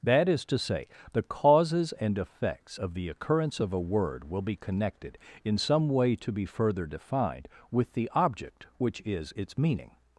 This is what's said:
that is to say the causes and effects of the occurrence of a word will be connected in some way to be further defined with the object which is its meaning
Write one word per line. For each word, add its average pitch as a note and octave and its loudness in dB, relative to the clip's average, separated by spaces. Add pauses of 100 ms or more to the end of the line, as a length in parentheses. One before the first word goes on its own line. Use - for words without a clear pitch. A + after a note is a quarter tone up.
that C#3 4
is F3 0
to C3+ 0
say - -4 (260)
the A2+ 0
causes D#3+ 4
and G#2 0
effects - -4
of F#2+ -4
the F2+ -4
occurrence D#3 0
of G2+ 0
a F#2 0
word E2+ -2
will F#2+ -2
be G2+ -2
connected F#2+ -4 (260)
in G#2+ 0
some D3+ 2
way B2+ 4
to - -6
be G2+ -2
further G2 0
defined D#2+ -4 (220)
with A#2+ 0
the A#2 -2
object - -2 (100)
which A#2+ -2
is E2+ -4
its G2+ -6
meaning A#2+ -2 (240)